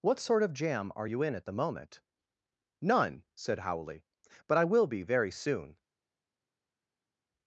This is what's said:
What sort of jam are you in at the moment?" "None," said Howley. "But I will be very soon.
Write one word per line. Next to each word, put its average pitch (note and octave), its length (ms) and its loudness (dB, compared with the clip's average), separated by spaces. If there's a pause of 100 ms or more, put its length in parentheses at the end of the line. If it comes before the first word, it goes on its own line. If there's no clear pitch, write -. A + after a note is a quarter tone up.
What B3 160 2
sort A3 220 2
of G#3 100 2
jam B2+ 440 -2
are G#2+ 100 -4
you A2+ 200 -2
in D3+ 120 0
at F#2 100 -6
the G2 140 -4
moment?" B2+ 420 -4 (800)
"None," D3+ 440 2 (100)
said - 240 -2
Howley. E2 460 -6 (420)
"But D3+ 100 2
I E3+ 60 6
will G3+ 240 4
be G#2 160 -4
very G#2+ 300 0
soon. E2+ 440 -4 (1700)